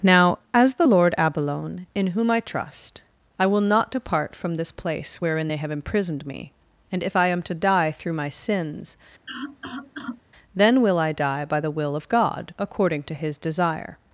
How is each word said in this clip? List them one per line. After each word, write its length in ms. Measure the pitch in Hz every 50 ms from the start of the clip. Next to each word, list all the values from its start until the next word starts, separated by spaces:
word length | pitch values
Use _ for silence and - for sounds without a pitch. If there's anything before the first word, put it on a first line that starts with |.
| 190
Now, 360 | 190 185 180 180 175 - - _ _
as 240 | - 240 247 262 262
the 120 | - 349
Lord 280 | 285 208 180 175 175 170
abalone, 680 | - 165 160 147 160 147 143 143 151 156 160 170 180 180 _ _
in 140 | 202 196
whom 240 | 185 170 214 233 233
I 80 | 233 233
trust, 640 | 226 - - 131 120 147 - - - - _ - _ _ _ _ _ _ _
I 100 | - 190
will 140 | 190 202 208
not 300 | 208 202 208 220 - -
depart 420 | - 254 _ - 180 151 147 - -
from 220 | - - 170 170
this 160 | 160 165 -
place 480 | - - - 175 156 139 143 - - -
wherein 280 | 175 165 160 160 160
they 100 | 156 156
have 140 | 147 156 151
imprisoned 560 | 151 147 - - - 208 190 175 156 139 143
me, 260 | 139 - 62 - 143 _ _ _ _ _ _ _ _
and 120 | 190 185
if 140 | - 190 -
I 120 | 190 180 180
am 140 | 180 180 170
to 100 | - 175
die 400 | 160 185 196 196 180 160 156 151
through 200 | - - 175 165
my 140 | 156 147 143
sins, 680 | - - - - 208 190 165 151 156 - - - - _ - - - - _ - 254 247 262 285 - _ - - 247 269 285 - _ - - - 233 - _ _ _ - _ _ -
then 260 | 185 202 220 247 262
will 200 | 240 202 180 170
I 100 | 160 156
die 340 | 156 - 147 139 135 143 147
by 140 | 151 156 151
the 120 | 156 156
will 260 | 147 160 147 147 143
of 120 | 156 - _
God, 460 | - 240 214 147 - - - - - -
according 460 | 202 - - - 196 175 165 143 143
to 100 | - 160
His 240 | 139 156 156 147 -
desire." 640 | - 165 156 180 175 165 156 - - - - _ _ _